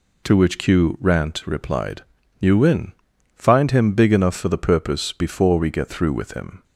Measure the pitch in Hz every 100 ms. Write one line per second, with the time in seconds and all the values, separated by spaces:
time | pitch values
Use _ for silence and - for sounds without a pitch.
0 | _ _ - 101 90 - - 92 82 -
1 | 92 85 78 - - 78 - 67 50 50
2 | _ _ _ _ 95 101 156 123 - _
3 | _ _ _ _ - 127 147 127 113 101
4 | 113 104 90 - - 85 - 82 - 69
5 | - - 85 - 92 87 80 76 71 -
6 | 80 60 52 58 50 - _